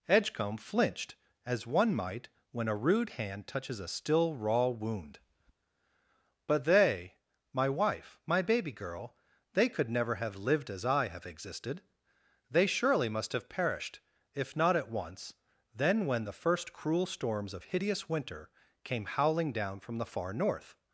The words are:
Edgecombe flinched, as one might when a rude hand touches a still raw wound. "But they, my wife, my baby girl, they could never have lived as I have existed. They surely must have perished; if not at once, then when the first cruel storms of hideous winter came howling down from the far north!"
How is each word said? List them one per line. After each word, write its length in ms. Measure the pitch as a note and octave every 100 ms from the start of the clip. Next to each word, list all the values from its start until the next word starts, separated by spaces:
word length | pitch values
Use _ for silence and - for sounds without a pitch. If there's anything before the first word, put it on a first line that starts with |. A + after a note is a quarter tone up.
| -
Edgecombe 500 | G3+ G#3 - G#2 G#2+
flinched, 580 | - G#3+ E3+ - - - _ _
as 220 | A#2+ B2 A#2
one 260 | D3+ A3+
might 360 | C#3 F2+ A2 - _ _
when 160 | A#2 A2+
a 80 |
rude 360 | G#2 C3+ G#3+ A#3
hand 360 | - G#2 G2 -
touches 320 | C3+ - A2
a 80 | F2+
still 480 | - - D#3 E3
raw 320 | C#3+ G#2+ A#2 B2+
wound. 520 | A#2 A2 G#2+ D2+ - _ _ _ _ _ _ _ _ _ _ _ _ -
"But 160 | D3+
they, 540 | C3+ G3 F3+ F#2+ F2 _ _ _ _
my 160 | B2+ C3+
wife, 500 | C#3 G#3 F#2 - -
my 160 | - F3
baby 300 | F3+ A#3 E3
girl, 440 | A2 F#2 E2+ A#2 _ _ _ _
they 160 | - B3
could 200 | - B2
never 260 | A#2+ A#2
have 200 | G#2 A2+
lived 340 | G2 G#2 D3+ C3+
as 160 | F#2+
I 220 | A#2 C#3 A#2
have 160 | E2+
existed. 560 | F2+ D#2 G2 - A#2 E3 _ _ _ _ _ _ _
They 160 | C#3+
surely 440 | G3 - B3+ A3+ A#2
must 240 | A2 -
have 160 | B2 -
perished; 500 | - E3+ E2+ - - _ _ _
if 220 | C#3 C#3
not 200 | D#3 E3+
at 140 | E3+ A2+
once, 460 | A2 E2+ F#2+ - - _ _ _
then 320 | G#2+ D3 A3
when 200 | E3+ A#2+
the 80 | G#2+
first 400 | - E3 F3 -
cruel 340 | - D3+ E3 F3+
storms 480 | - B2 G#2+ G2+
of 120 | F#2+ -
hideous 420 | F3+ G#2 G2+ -
winter 420 | D#3+ - D2+ D#2 _ _ _
came 220 | - A#2+
howling 480 | G2 - D3+ D#3+ D#3+
down 280 | A2 G2 G2
from 180 | - A#2
the 80 | A#2
far 260 | G#2+ F#2
north!" 440 | A2 G3 F2 - - _